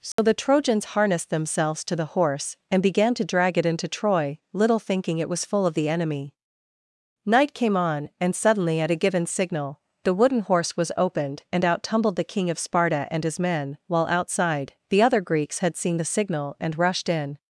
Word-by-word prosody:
So 225 - -1
the 220 0 +5
Trojans 265 -3 +2
harnessed 200 -5 0
themselves 155 -1 -1
to 185 - -3
the 165 +1 -5
horse, 145 -5 0
and 190 0 +4
began 205 +5 +3
to 230 -2 -3
drag 180 0 +2
it 170 - +2
into 165 +1 -1
Troy, 160 -6 -1
little 220 +4 +3
thinking 185 -4 -2
it 160 - -3
was 175 -2 -2
full 200 -3 +1
of 170 - -3
the 155 -2 0
enemy. 150 -4 -3 0.9
Night 255 +7 +4
came 220 -6 +1
on, 155 -4 -1
and 180 0 0
suddenly 180 -8 +2
at 155 - -1
a 170 - +3
given 180 0 +1
signal, 160 -6 -3 0.2
the 190 -2 +2
wooden 245 +4 +4
horse 180 -5 +1
was 170 -2 -1
opened, 150 -6 -2
and 180 +1 0
out 170 -1 +2
tumbled 220 -3 +1
the 175 - -1
King 180 +1 -3
of 165 - -2
Sparta 165 -5 0
and 160 -1 -3
his 160 +1 -3
men, 150 -6 -2
while 165 -3 0
outside, 175 -5 -1 0.2
the 200 +3 +5
other 240 -2 +5
Greeks 155 -5 -2
had 175 -5 -1
seen 175 -3 -1
the 170 - -3
signal 155 -6 -2
and 160 0 -4
rushed 180 +1 +1
in. 150 -5 -2
175 Hz, 200 wpm, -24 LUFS, 160-195 Hz, 0.9 s, the